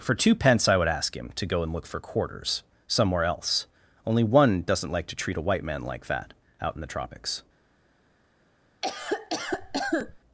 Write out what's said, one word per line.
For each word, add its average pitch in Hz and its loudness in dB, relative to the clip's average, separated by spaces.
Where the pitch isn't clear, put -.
For 123 2
two - 4
pence - 6
I 98 6
would 85 4
ask 78 -2
him 60 -10
to - -4
go 87 0
and 80 -2
look 82 -6
for - -10
quarters - -6
somewhere 90 2
else; - -2
only 113 4
one 110 6
doesn't 85 -2
like 85 -2
to - -10
treat 90 -4
a 82 -4
white 90 0
man 76 -6
like 60 -8
that - -4
out - -4
in 78 -10
the 71 -8
tropics. - -8